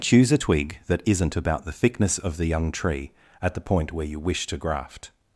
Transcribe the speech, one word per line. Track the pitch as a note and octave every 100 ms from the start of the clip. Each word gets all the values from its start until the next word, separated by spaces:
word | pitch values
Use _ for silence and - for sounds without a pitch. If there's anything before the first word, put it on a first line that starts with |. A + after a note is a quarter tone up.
Choose | - A#2+ B2
a | D3
twig | - D#2 D2 - -
that | F2
isn't | - F#2 E2
about | E2+ D#2+ D#2
the | -
thickness | - A#2+ - G2 -
of | F2+ D#2
the | E2
young | D#2+ D#2+
tree | - F#2 C#2 C#2 _ _ _
at | F2+
the | -
point | - F#2 D2+
where | E2
you | D2+ D2+
wish | E2 F2 -
to | D#2
graft. | E2 D2 C2+ - - _ _